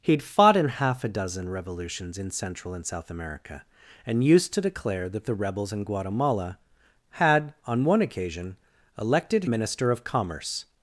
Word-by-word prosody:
He'd 155 -5 +3
fought 205 +4 +8
in 165 -6 +4
half 130 -1 -1
a - - 0
dozen 95 -4 -5
revolutions 90 -1 -8
in 95 -1 -8
Central 90 -1 -6
and 85 -2 -10
South 85 -1 -7
America 80 -4 -11 0.4
and 115 +2 +1
used 175 +4 +7
to 205 - +1
declare 95 - -3
that 110 +3 -8
the 120 - -2
rebels 100 0 -4
in 105 -1 -4
Guatemala, 100 -1 -2 0.5
had, 150 -2 +4
on 120 +2 0
one 200 +7 +5
occasion, 90 - -5 0.4
elected 160 - +1
Minister 115 +2 0
of 120 0 -1
Commerce!" 90 - -3
105 Hz, 160 wpm, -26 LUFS, 90-140 Hz, 0.5 s, fought